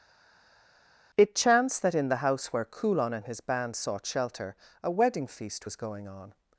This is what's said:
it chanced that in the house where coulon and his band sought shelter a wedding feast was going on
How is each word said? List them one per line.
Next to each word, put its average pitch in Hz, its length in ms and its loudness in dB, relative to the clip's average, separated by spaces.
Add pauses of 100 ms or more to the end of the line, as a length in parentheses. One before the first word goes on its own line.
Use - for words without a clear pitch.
(1160)
it 208 200 6
chanced 247 480 4
that 180 100 2
in 139 160 2
the 127 160 0
house 135 280 0
where 117 120 0
coulon 151 480 0
and 107 140 -8
his 120 120 -10
band 123 380 -4
sought 101 300 -4
shelter 120 500 -4 (260)
a 170 60 -2
wedding 190 380 2
feast - 400 -12
was 104 100 -10
going 104 320 -10
on 98 280 -16 (240)